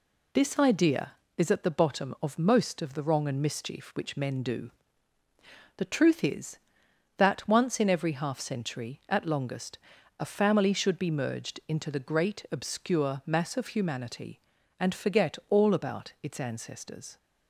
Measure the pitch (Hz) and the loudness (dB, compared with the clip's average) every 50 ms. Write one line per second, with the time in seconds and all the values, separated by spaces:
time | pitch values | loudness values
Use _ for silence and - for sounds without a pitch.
0 | _ _ _ _ _ _ _ 269 277 - - - 285 262 220 156 180 156 131 - | _ _ _ _ _ _ _ 0 0 2 2 4 4 4 6 6 4 2 2 0
1 | - - - _ _ _ _ - 170 - 208 - - 180 151 - 170 143 - - | -4 -8 -14 _ _ _ _ -2 2 2 2 0 0 -2 2 4 2 2 2 -6
2 | 143 131 120 - - 143 - - 160 190 247 240 - - - - 165 135 131 156 | -8 -8 -6 -6 -6 -4 -2 0 4 6 6 6 4 2 -6 -8 -8 -6 -6 -4
3 | 139 156 160 151 151 143 135 139 147 147 - - - - - 139 - - - 147 | 0 2 2 2 2 0 -2 0 0 -2 -2 -4 -8 -10 -10 -10 -14 -8 -8 -8
4 | 147 - - 139 143 139 135 131 120 127 117 117 113 117 _ _ _ _ _ _ | -8 -6 -4 -4 -4 -2 -2 -2 -2 -2 -4 -4 -6 -12 _ _ _ _ _ _
5 | _ _ _ _ _ _ _ _ _ - - - - _ _ - 185 - - - | _ _ _ _ _ _ _ _ _ -20 -20 -20 -20 _ _ -6 -6 -4 2 6
6 | 311 339 320 - - 143 - - 135 - - _ _ _ _ _ _ _ _ _ | 6 6 6 4 0 -2 -2 -4 -10 -14 -16 _ _ _ _ _ _ _ _ _
7 | _ _ _ - 196 190 202 - - - 214 233 254 254 - - 220 196 185 160 | _ _ _ 4 4 4 4 0 0 4 4 4 4 2 0 0 2 2 2 2
8 | 175 165 147 127 156 143 127 - - - 135 120 117 - - 127 117 113 135 - | 0 -2 -2 -2 -4 -4 -4 -6 -6 -6 -6 -6 -6 -8 -8 -8 -8 -10 -10 -14
9 | _ - 196 208 - 165 156 139 131 117 127 120 - - - _ _ - - - | _ -2 -2 -2 0 0 -2 -2 -2 -6 -8 -10 -12 -14 -16 _ _ -20 -20 -20
10 | _ _ _ - - - - - 208 202 214 214 196 202 196 - - 202 175 - | _ _ _ -10 -8 -8 0 2 4 4 6 6 4 4 2 2 0 0 0 0
11 | 190 175 156 143 131 - 127 127 123 - - - _ - 156 156 - 156 139 143 | -2 -2 0 0 -2 -2 -4 -6 -8 -10 -12 -12 _ -4 -4 -4 -2 -4 -6 -6
12 | 127 - 156 160 170 208 208 - - - - 131 - - - - _ - 185 156 | -6 0 0 0 0 0 -4 -8 -10 -8 -8 -8 -6 -8 -10 -10 _ 0 2 2
13 | 143 135 135 139 _ - 156 160 170 - - 262 233 - - 220 196 170 143 123 | 2 0 -2 -4 _ 0 0 0 0 0 -4 -6 -6 -4 -4 -2 -2 -2 -2 -4
14 | 123 120 - - - - - _ _ _ _ _ _ _ _ _ 185 190 180 - | -8 -10 -10 -12 -12 -12 -14 _ _ _ _ _ _ _ _ _ -2 -2 -2 0
15 | - 208 180 214 180 143 - - _ _ 208 208 208 208 196 156 - 131 117 104 | -4 2 4 4 4 4 -2 -10 _ _ 4 4 6 4 4 2 0 -4 -6 -8
16 | - - - _ - 143 - - 139 120 113 110 - - 113 - - - - - | -10 -14 -16 _ -12 -10 -6 -6 -6 -6 -6 -8 -10 -12 -14 -14 -14 -14 -14 -14
17 | - - - _ _ _ _ _ _ | -16 -18 -20 _ _ _ _ _ _